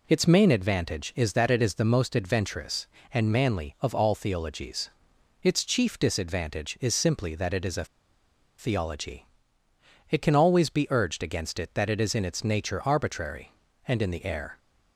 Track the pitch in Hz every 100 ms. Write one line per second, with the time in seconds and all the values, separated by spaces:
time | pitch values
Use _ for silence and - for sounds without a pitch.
0 | _ 160 - 175 208 113 92 95 98 78
1 | - - 113 123 117 120 113 - 110 123
2 | 123 123 92 117 98 - - - - -
3 | - 120 110 110 135 98 73 _ 131 -
4 | 107 101 107 90 80 - 67 - - _
5 | _ _ _ _ 185 - - - 247 -
6 | 135 - 85 92 80 80 73 - 123 -
7 | 170 143 85 80 90 92 90 82 - _
8 | _ _ _ _ _ _ - 98 80 76
9 | 69 65 _ _ _ _ _ _ _ _
10 | _ 156 - 147 170 180 160 151 143 131
11 | 95 - 85 85 80 - 82 - 104 104
12 | 107 117 90 - 110 104 - 95 135 147
13 | 95 - 80 - - _ _ _ - 120
14 | 98 85 90 78 - - _ _ _